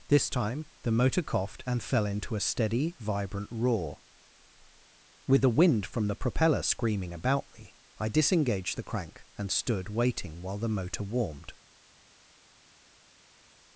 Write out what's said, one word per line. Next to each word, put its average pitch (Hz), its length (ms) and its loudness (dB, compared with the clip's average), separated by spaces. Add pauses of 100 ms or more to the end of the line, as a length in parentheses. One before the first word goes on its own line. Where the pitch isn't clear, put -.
This - 220 4
time 123 360 -2 (160)
the 120 100 0
motor 123 300 4
coughed - 460 -4
and 120 160 -2
fell 113 220 2
into 104 300 -2
a 104 60 -2
steady, 120 560 0
vibrant 101 540 -4
roar. 110 500 0 (1200)
With 131 160 6
the 131 80 4
wind 120 360 4
from 107 220 -2
the 101 80 -2
propeller 127 460 2
screaming 98 500 -2
about 123 420 -2
me, 113 220 -18 (240)
I 107 80 -2
disengaged 127 680 2
the 107 80 -6
crank 87 420 -8 (100)
and 101 140 -4
stood 98 380 -2
waiting 104 540 -2
while 95 160 -4
the 110 100 -2
motor 98 340 -2
warmed. 98 520 -2 (2250)